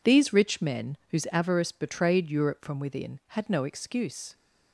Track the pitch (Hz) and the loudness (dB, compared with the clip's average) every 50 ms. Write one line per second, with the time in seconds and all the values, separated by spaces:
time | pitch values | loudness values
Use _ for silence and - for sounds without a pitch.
0 | _ 226 254 285 285 - - 196 208 202 - - 175 147 123 117 110 123 147 - | _ 8 6 6 6 6 4 4 4 4 0 -2 -2 -2 -2 -4 -6 -8 -10 -12
1 | _ _ - 160 - - - 170 170 180 180 175 170 - - _ 156 147 - - | _ _ -4 -4 -4 0 0 0 0 2 0 0 0 -2 -4 _ -8 -8 -2 0
2 | 180 170 180 185 175 147 151 147 147 143 143 _ - - 147 139 143 143 131 135 | 2 2 2 2 0 0 -2 0 0 0 -2 _ -10 -10 -8 -6 -6 -6 -6 -8
3 | 131 - 127 139 _ _ - 220 214 - 202 147 131 147 - - - - - 247 | -8 -8 -12 -14 _ _ -8 -8 -4 -2 -2 -2 -2 -4 -8 -12 -12 -6 -4 -4
4 | 233 143 - - - - - _ _ _ _ _ _ _ | -4 -4 -6 -10 -16 -16 -18 _ _ _ _ _ _ _